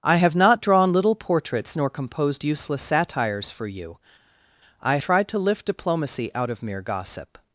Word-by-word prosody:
I 165 Hz, -, +5 dB
have 175 Hz, -1 st, +4 dB
not 195 Hz, +6 st, +6 dB
drawn 190 Hz, -2 st, +5 dB
little 200 Hz, +5 st, +4 dB
portraits 170 Hz, -4 st, -3 dB
nor 140 Hz, -3 st, 0 dB
composed 140 Hz, +1 st, -3 dB
useless 150 Hz, -2 st, -3 dB
satires 120 Hz, -, -1 dB
for 110 Hz, -, -9 dB
you; 90 Hz, -5 st, -12 dB, 0.8 s
I 135 Hz, +2 st, +2 dB
tried 185 Hz, +7 st, +2 dB
to 215 Hz, -, -3 dB
lift 200 Hz, +2 st, -1 dB
diplomacy 160 Hz, -, -3 dB
out 125 Hz, 0 st, -2 dB
of 115 Hz, -2 st, -8 dB
mere 100 Hz, -3 st, -7 dB
gossip. 95 Hz, +1 st, -9 dB
150 Hz, 165 wpm, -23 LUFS, 120-185 Hz, 0.8 s, not